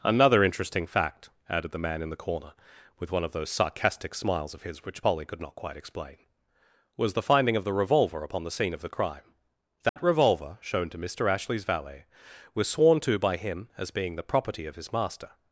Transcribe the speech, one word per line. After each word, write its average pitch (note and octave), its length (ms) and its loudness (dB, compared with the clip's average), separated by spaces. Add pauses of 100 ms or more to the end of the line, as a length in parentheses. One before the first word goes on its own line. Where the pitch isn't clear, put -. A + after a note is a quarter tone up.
"Another A#2 400 6
interesting F#2 440 0
fact," - 420 -2 (180)
added E2+ 240 -4
the E2 140 -4
man D#2+ 160 -2
in D#2 80 -4
the D#2 60 -6
corner, D#2 380 -6 (440)
with D#2+ 140 -6
one F2 120 0
of E2 100 -4
those D#2 180 -4
sarcastic - 640 0
smiles E2+ 400 -2
of - 80 -20
his D#2+ 200 -10
which - 200 -10
Polly E2 240 0
could D#2+ 160 -10
not C#2+ 140 -12
quite D2 200 -10
explain, D2+ 400 -12 (800)
"was A2 180 0
the - 140 -2
finding B2+ 300 4
of F#2 80 -2
the G2+ 80 -2
revolver G2 500 2
upon E2+ 220 -6
the E2 60 -6
scene F#2 220 -2
of D2+ 80 -10
the F2 60 -10
crime. D#2 460 -6 (480)
That - 200 -2
revolver, G#2+ 600 2
shown F2 280 -4
to E2+ 100 -10
Mister F2+ 280 -2
Ashley's G2 360 -2
valet, C#2+ 420 -4 (480)
was G#2+ 160 2
sworn D#3+ 300 6
to A2 180 2
by F#2+ 200 2
him F#2+ 380 -6
as F#2+ 140 -6
being F#2 240 -4
the E2 160 -8
property E2+ 360 -2
of D2+ 100 -10
his - 160 -12
master. - 400 -4 (200)